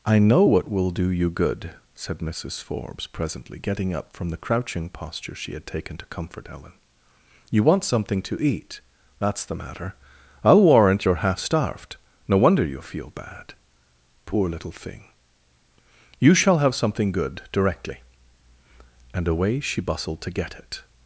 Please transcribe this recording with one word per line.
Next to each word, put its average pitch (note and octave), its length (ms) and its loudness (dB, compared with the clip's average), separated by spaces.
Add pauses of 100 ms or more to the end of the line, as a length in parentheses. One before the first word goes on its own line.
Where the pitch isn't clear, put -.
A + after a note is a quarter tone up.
"I G#2+ 140 4
know A2 280 6
what A2+ 260 4
will F#2 220 0
do F2+ 180 0
you F2 200 0
good," D#2+ 460 -2 (180)
said - 280 -10
Missus D#2+ 400 -8
Forbes, - 440 -10
presently, - 540 -8
getting F#2+ 340 -4
up - 200 -8
from F2 160 -6
the D#2+ 80 -4
crouching A2+ 520 -4
posture - 460 -12
she - 180 -12
had D#2+ 140 -12
taken D#2+ 300 -8
to - 80 -14
comfort - 440 -12
Ellen; - 260 -16 (760)
"you G#2+ 140 2
want F3+ 180 4
something G#2 400 -2
to - 180 -6
eat - 400 -4 (380)
that's G2+ 260 -2
the - 120 -6
matter. E2+ 400 -10 (480)
I'll D3+ 160 8
warrant A2 440 6
you're F2+ 220 2
half F#2+ 140 0
starved; - 580 -4 (320)
no G2 80 4
wonder C#3+ 260 6
you C#2 200 -4
feel C#2 260 -10
bad. - 460 -16 (720)
Poor F#2+ 240 0
little E2 200 -10
thing! - 420 -16 (1040)
you F3+ 160 8
shall F3 240 4
have C#3+ 160 2
something G#2 360 0
good D#2+ 400 -4
directly." F#2+ 520 -2 (1120)
And E2+ 120 -2
away F#2+ 340 0
she - 200 -4
bustled D#2+ 400 -6
to - 100 -8
get F2+ 220 -6
it. - 300 -16 (220)